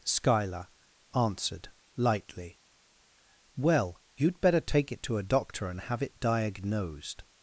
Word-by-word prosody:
Schuyler 95 -4 +4 0.4
answered, 115 -6 0 0.3
lightly: 105 -7 -2 1.0
"Well, 140 - +2
you'd 165 +6 +1
better 175 -3 +5
take 145 -2 +1
it - - -14
to 115 -4 -1
a 100 - -2
doctor 110 -2 0
and 90 0 -7
have 120 +6 -4
it 140 - -6
diagnosed." 105 - -2
110 Hz, 120 wpm, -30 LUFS, 95-135 Hz, 1.0 s, better